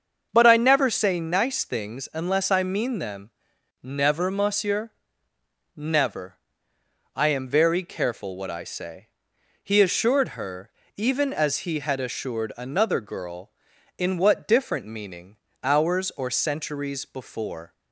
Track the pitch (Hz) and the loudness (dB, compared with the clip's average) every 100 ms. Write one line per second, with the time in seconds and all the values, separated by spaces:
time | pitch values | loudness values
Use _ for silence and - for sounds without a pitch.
0 | _ _ _ 220 233 233 240 269 262 - | _ _ _ 6 8 8 6 4 4 2
1 | 202 180 165 180 254 - - 120 104 120 | 0 0 -2 -2 -2 -4 -4 -4 -4 -8
2 | - 160 175 190 - 190 185 196 247 226 | -8 -6 0 0 2 0 0 -2 -2 -4
3 | 113 101 101 _ _ _ _ _ 127 143 | -6 -8 -14 _ _ _ _ _ -8 0
4 | 143 151 185 196 208 202 208 202 220 _ | 2 2 0 0 0 0 -2 -2 -4 _
5 | _ _ _ _ _ _ _ - 151 156 | _ _ _ _ _ _ _ -8 0 2
6 | 127 98 92 _ _ _ _ _ _ _ | 2 -2 -12 _ _ _ _ _ _ _
7 | _ 123 151 139 131 143 165 175 175 - | _ -2 0 0 2 4 4 2 -4 -2
8 | 131 113 98 92 95 85 90 - 85 85 | -2 -2 -8 -6 -6 -6 -8 -10 -10 -12
9 | 101 _ _ _ _ _ - 202 185 - | _ _ _ _ _ _ 0 4 4 4
10 | 226 277 208 120 98 92 104 _ _ - | 2 2 0 -4 -8 -8 -14 _ _ -2
11 | 226 269 285 226 151 - 180 156 147 135 | -2 0 -2 2 0 0 -4 -4 -2 -2
12 | 127 - 135 113 110 - 127 156 214 156 | -2 -4 -4 -4 -4 -6 -4 0 0 0
13 | 104 101 90 87 98 _ _ _ _ - | -2 -8 -6 -8 -12 _ _ _ _ -4
14 | 180 180 190 190 - 240 - 147 101 113 | -2 4 4 4 4 2 2 -6 -4 -10
15 | 101 87 90 104 _ _ 131 147 165 180 | -8 -12 -16 -20 _ _ 2 4 4 0
16 | 190 - 127 - 160 151 - 147 143 135 | -4 -4 -4 -2 -2 -4 -6 -6 -4 -6
17 | - 135 - 113 104 82 82 _ _ | -8 -12 -10 -6 -4 -6 -10 _ _